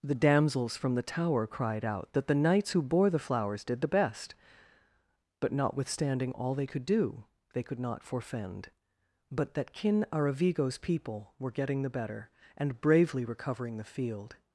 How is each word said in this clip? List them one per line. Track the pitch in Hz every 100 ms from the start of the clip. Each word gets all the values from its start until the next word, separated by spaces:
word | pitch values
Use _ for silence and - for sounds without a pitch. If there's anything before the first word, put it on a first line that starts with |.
The | 143
damsels | 131 151 147 151 135 120
from | - 131
the | 120
tower | - - 170 131
cried | 110 - 117 110
out, | 110 101 -
that | -
the | -
knights | 143 156 196 202
who | 185
bore | 131 165 202
the | 165
flowers | - 123 101 104 -
did | 123
the | 147
best; | 196 151 107 - - _ - - _ _ _ _ _ _ _
but, | 135
notwithstanding | 139 131 135 135 - 143 131 127
all | - 127
they | 135 139
could | 143
do | 127 220 139 - - _ _
they | 123
could | 120 120
not | 123 117
forfend | - 127 - 120 98 95 - _ _ _ _ _ _
but | 135 143
that | - -
Kin | - 214 208 -
Aravigo's | 156 143 135 180 165 135 -
people | - 165 - 107 104 _
were | 127
getting | 113 139 139
the | 135
better, | 123 110 107 117 _ - -
and | 143 120
bravely | 147 160 170 131
recovering | 117 117 - 127 120 110
the | 107
field. | - 120 107 104 - _